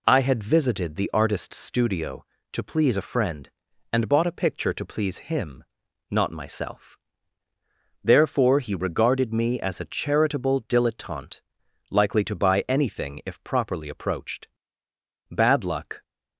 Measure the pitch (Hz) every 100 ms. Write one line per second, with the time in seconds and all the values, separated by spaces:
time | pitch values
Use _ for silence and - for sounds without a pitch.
0 | - 131 131 123 104 160 131 98 82 80
1 | - 104 110 101 - - - 123 120 90
2 | 76 67 _ _ _ - - 156 151 98
3 | - 123 101 76 73 _ _ _ _ 117
4 | 110 143 175 - - - 98 87 92 -
5 | 101 - - 160 82 65 - _ _ _
6 | _ 104 98 80 73 - - - - -
7 | _ _ _ _ _ _ _ _ _ _
8 | 104 127 156 - 127 139 123 95 90 85
9 | 113 131 120 113 117 123 - - - -
10 | - 147 156 135 131 135 - 120 120 110
11 | - 76 67 - _ _ _ _ _ 101
12 | 104 110 98 95 95 92 - 135 127 -
13 | 71 71 - - - 131 113 87 76 71
14 | 101 78 - - - _ _ _ _ _
15 | _ _ _ 90 113 135 92 78 - -
16 | _ _ _